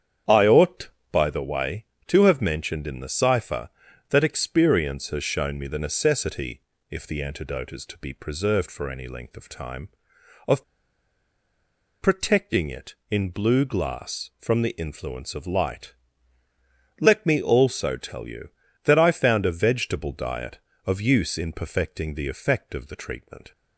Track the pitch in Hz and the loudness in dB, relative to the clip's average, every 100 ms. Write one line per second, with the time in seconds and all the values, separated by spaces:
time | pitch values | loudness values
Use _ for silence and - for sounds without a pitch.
0 | _ _ - 107 104 131 180 _ - _ | _ _ 6 8 10 8 6 _ -20 _
1 | _ 82 76 73 69 69 67 98 _ _ | _ 0 0 -2 -4 -4 -4 -6 _ _
2 | - 185 202 151 92 78 - 78 73 64 | 2 6 6 4 0 -2 -4 -6 -6 -8
3 | 67 - 127 127 - 62 60 _ - _ | -8 0 2 2 -2 -8 -8 _ -20 _
4 | _ 139 151 - - 165 165 98 73 69 | _ 0 0 -4 -2 2 4 4 2 -6
5 | - 73 - - 71 71 69 76 76 - | -6 -6 -4 -4 -4 -4 -6 -6 -4 0
6 | 151 147 76 - 64 58 _ _ _ 76 | 0 0 -4 -6 -10 -10 _ _ _ -14
7 | - 76 69 71 67 67 65 - - - | -8 -6 -6 -8 -8 -6 -8 -12 -14 -12
8 | 69 65 - 73 101 104 - - 69 65 | -12 -10 -10 -4 0 0 -2 -8 -8 -8
9 | 64 62 60 - - - 64 64 78 _ | -10 -12 -14 -18 -18 -12 -10 -10 -14 _
10 | _ _ _ - - 139 _ _ _ _ | _ _ _ -14 -2 -2 _ _ _ _
11 | _ _ _ _ _ _ _ _ _ _ | _ _ _ _ _ _ _ _ _ _
12 | - 185 - 208 _ 101 76 64 - - | 0 0 0 0 _ -2 -2 -8 -14 -20
13 | _ 104 95 92 107 127 139 101 71 62 | _ -2 -2 -2 2 2 2 -2 -4 -6
14 | - - - _ - 113 117 - 80 - | -10 -12 -14 _ -2 0 0 -4 -8 -8
15 | 76 64 - 78 85 95 76 58 - _ | -10 -10 -10 -10 -4 -2 -2 -4 -18 _
16 | _ _ _ _ _ _ _ _ _ _ | _ _ _ _ _ _ _ _ _ _
17 | 151 - 160 151 78 120 131 - 76 64 | 2 4 2 0 4 4 4 2 -4 -4
18 | - 65 58 58 - _ _ _ - 147 | -8 -12 -10 -12 -16 _ _ _ 2 4
19 | 170 165 127 110 95 82 107 123 - 78 | 4 4 2 2 0 2 0 0 -4 -4
20 | 73 64 62 60 62 - _ _ - 95 | -6 -6 -6 -6 -8 -12 _ _ -4 -2
21 | 110 131 76 - 85 - 82 - 85 - | 2 2 0 -4 -6 -6 -4 -2 -2 -4
22 | 78 73 69 - - 127 _ 69 58 - | -6 -4 -6 -4 -2 -2 _ -12 -10 -14
23 | - 60 _ - - _ _ | -10 -10 _ -20 -20 _ _